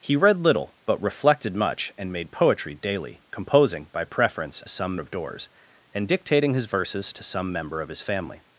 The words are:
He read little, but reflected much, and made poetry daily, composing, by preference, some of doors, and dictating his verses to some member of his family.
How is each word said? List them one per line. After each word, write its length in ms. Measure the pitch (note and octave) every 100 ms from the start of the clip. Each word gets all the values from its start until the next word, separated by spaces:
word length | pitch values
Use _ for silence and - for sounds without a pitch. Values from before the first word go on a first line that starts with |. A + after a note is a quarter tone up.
He 120 | -
read 280 | C#3+ G3+ F#3+
little, 300 | E3 G#2+ C2+ _ -
but 120 | G2
reflected 560 | G2+ - D3 D3 G#2+
much, 380 | F#2+ G2 - -
and 160 | - F#2+
made 200 | F2+ E2
poetry 420 | - E3 A2+ D2+
daily, 480 | D2+ G2+ G2 C2+ - _
composing, 580 | - F#2 C#3+ C3+ E2 D2
by 120 | -
preference, 600 | - - A#2 - D2+ - -
some 260 | - F#2 F#2
of 120 | -
doors, 400 | F#2+ D2+ - - _ _ _ _
and 140 | G#2 G2+
dictating 460 | F#3 - D3 C#3+
his 140 | C3 A2+
verses 460 | G2 F#2 G2 G2
to 100 | -
some 260 | - G2 F#2
member 300 | F2 D#2 D#2+
of 80 | D2+
his 120 | D#2+
family. 400 | - G2 F2 - _